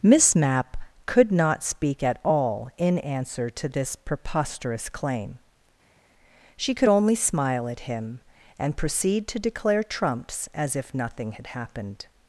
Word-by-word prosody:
Miss 275 +7 +10
Mapp 130 -5 +2 0.3
could 245 -3 +6
not 160 -4 +3
speak 140 -3 -2
at 125 -4 0
all 125 -6 +1
in 175 +1 +2
answer 130 -4 -5
to 155 +5 -6
this 135 -1 -3
preposterous 135 -6 -4
claim: 125 -4 -6 1.2
she 265 - -1
could 255 -3 +5
only 210 +2 +6
smile 130 - +1
at 120 0 -8
him, 115 0 -7 0.4
and 145 +1 -3
proceed 190 +8 0
to 240 - -5
declare 215 -1 +1
trumps 125 - -3
as 150 -3 -2
if 135 -3 -6
nothing 115 -3 -5
had 105 - -16
happened. 115 -4 -10
140 Hz, 140 wpm, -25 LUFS, 125-180 Hz, 1.2 s, Miss